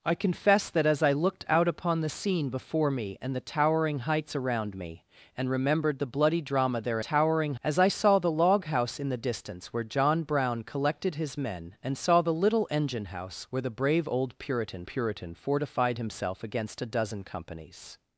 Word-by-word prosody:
I 170 - +2
confess 200 +2 +3
that 160 -2 +3
as 155 0 +3
I 145 - +6
looked 185 +7 0
out 165 +2 +4
upon 170 0 0
the 155 - -1
scene 170 -3 -1
before 145 +4 -1
me 110 -8 -4
and 130 +1 -4
the 125 - -6
towering 155 -1 +2
heights 155 +3 -2
around 120 -7 -2
me, 85 -2 -11 0.3
and 130 +1 -2
remembered 140 +3 +1
the 145 - -2
bloody 150 +6 +2
drama 130 -4 0
there 115 0 -2
towering; 155 +1 +2
as 150 +3 0
I 185 - +8
saw 200 0 +5
the 175 -2 +1
log 175 +4 +4
house 120 -6 -1
in 140 - -3
the 130 - -1
distance 115 -7 -6
where 115 0 -3
John 145 +7 +2
Brown 130 -6 0
collected 145 - -2
his 150 -3 -5
men 95 - -6
and 135 +1 -4
saw 170 +3 +5
the 165 -1 0
little 210 +6 +2
engine 140 -8 -1
house 90 -1 -9
where 130 +1 -2
the 130 - -3
brave 140 +8 +1
old 130 -2 -2
Puritan 110 -10 -5
Puritan 105 -6 -5
fortified 125 0 -1
himself 105 -5 -5
against 110 -1 -5
a 125 - -4
dozen 110 -3 -3
companies 85 -4 -13
140 Hz, 190 wpm, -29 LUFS, 115-155 Hz, 0.3 s, I